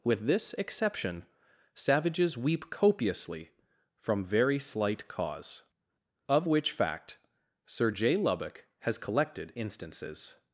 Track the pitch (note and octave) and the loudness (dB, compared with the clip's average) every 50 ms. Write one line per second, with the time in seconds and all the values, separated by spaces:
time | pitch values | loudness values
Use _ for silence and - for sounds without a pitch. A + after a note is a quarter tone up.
0 | _ A#2+ A#2 G#2 G#2 B2 E3+ - - - - - G3+ - - - A3 G#3 - - | _ 2 2 2 4 2 2 2 0 -4 -4 -4 -4 -4 -2 0 0 0 0 -2
1 | - F#2+ E2+ E2+ - _ _ _ _ _ _ _ _ _ _ - - - C3+ D3+ | -4 -4 -4 -6 -10 _ _ _ _ _ _ _ _ _ _ -2 2 4 4 4
2 | D#3 E3+ D#3+ F3 F3 E3+ - A#2+ A#2+ D3 E3 D#3+ - - - - - G#3 G3+ - | 4 0 2 2 0 0 0 0 0 0 0 0 -4 -10 0 4 6 6 6 6
3 | A#2+ G2 F2 - - - E2+ D#2+ E2 - _ _ _ _ _ _ _ _ _ _ | 0 0 0 -2 -6 -8 -8 -10 -10 -14 _ _ _ _ _ _ _ _ _ _
4 | _ - G#2 G2+ F#2 F2+ G#2 A2 B2 C#3 C#3 C#3 C3+ - - A2 G#2+ G2+ G#2+ - | _ 0 0 0 0 2 4 4 4 4 2 -2 -4 -6 -2 0 0 0 0 -4
5 | - _ - - F2 D#2 D2 D2 - - - - _ _ _ _ _ _ _ _ | -8 _ -4 -4 -4 -4 -4 -8 -8 -10 -10 -10 _ _ _ _ _ _ _ _
6 | _ _ _ _ _ - C#3 D3+ F3+ E3 D#3 D3+ D3 - - - G2+ D#2+ D#2 D#2+ | _ _ _ _ _ 0 2 2 4 4 2 2 2 0 0 0 0 0 0 -6
7 | - - - _ _ _ _ _ _ _ _ _ _ - - - A#2 A2+ G2+ G2 | -10 -18 -20 _ _ _ _ _ _ _ _ _ _ -10 -2 0 0 0 2 2
8 | A2 B2 D#3+ G#3 G3+ A#2+ F#2 E2 E2 D#2+ - - - _ _ _ - A#2+ A2 - | 2 2 2 4 2 2 0 0 -4 -10 -10 -14 -20 _ _ _ -4 -4 -4 -2
9 | - - G#2 C3 D#3 D#3 - - E2+ E2+ - A#2 A2 G#2 - - - D#2+ D#2 - | -4 -2 0 0 0 -2 -4 -12 -12 -10 -8 -8 -6 -6 -6 -8 -10 -12 -10 -10
10 | D#2 D#2 D#2 - - - - _ _ _ | -10 -8 -6 -8 -8 -8 -10 _ _ _